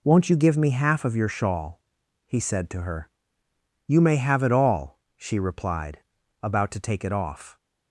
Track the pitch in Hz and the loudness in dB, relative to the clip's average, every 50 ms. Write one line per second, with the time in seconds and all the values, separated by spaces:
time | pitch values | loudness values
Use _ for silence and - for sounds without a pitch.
0 | _ 147 160 180 175 - 170 151 151 165 147 151 151 143 127 123 147 147 156 151 | _ 6 6 6 6 4 2 4 4 4 4 4 0 0 0 0 0 0 0 0
1 | - 127 113 113 110 104 - - 117 98 90 82 78 78 85 _ _ _ _ _ | -2 -2 0 0 -2 -2 -2 -2 -2 -2 -2 -2 -6 -10 -14 _ _ _ _ _
2 | _ _ _ _ _ _ - 120 - - 110 95 90 - - 92 87 90 82 80 | _ _ _ _ _ _ -4 -4 -4 -2 -4 -4 -4 -6 -8 -8 -6 -6 -6 -8
3 | 80 _ _ _ _ _ _ _ _ _ _ _ _ _ _ _ _ - 143 165 | -10 _ _ _ _ _ _ _ _ _ _ _ _ _ _ _ _ 2 4 4
4 | 170 160 151 143 127 139 139 135 135 123 120 131 139 127 104 78 67 69 _ _ | 6 4 4 2 0 0 0 0 2 2 4 4 4 2 2 0 -4 -10 _ _
5 | _ _ _ _ - - 117 101 95 92 87 - - 95 85 80 78 73 73 _ | _ _ _ _ -8 -4 -4 -2 -2 -4 -4 -4 -6 -4 -4 -4 -6 -10 -12 _
6 | _ _ _ _ _ _ _ _ - 110 104 104 101 104 - 95 - - 107 95 | _ _ _ _ _ _ _ _ -8 -4 -2 -2 -2 -2 -6 -10 -6 -6 -6 -4
7 | - 95 101 101 92 76 73 - - - - _ _ _ _ _ _ _ | -4 -4 -4 -4 -4 -6 -10 -12 -18 -20 -20 _ _ _ _ _ _ _